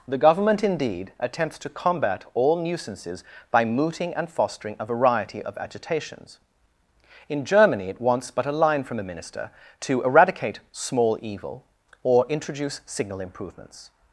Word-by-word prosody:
The 135 +2 -2
government, 200 - +5
indeed, 125 - -2
attempts 155 +6 -4
to 145 - -9
combat 175 +3 -1
all 140 +7 +4
nuisances 110 - -7 0.3
by 120 -1 +5
mooting 160 +9 -2
and 155 +2 -4
fostering 105 -9 -3
a - - -5
variety 120 -2 +1
of - - -10
agitations. - - -7 0.9
In 145 -3 -4
Germany, 195 - +5
it 95 - -9
wants 125 +1 0
but 125 - -2
a 145 - -2
line 155 -2 +3
from 120 -3 -8
a - - -4
minister 90 -3 -10 0.3
to - - -1
eradicate - - +5
small 115 -3 0
evil, 105 -4 -11 0.4
or 125 0 +5
introduce 145 -1 -5
signal 95 -1 -6
improvements. 90 -1 -14
130 Hz, 145 wpm, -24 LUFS, 110-160 Hz, 0.9 s, government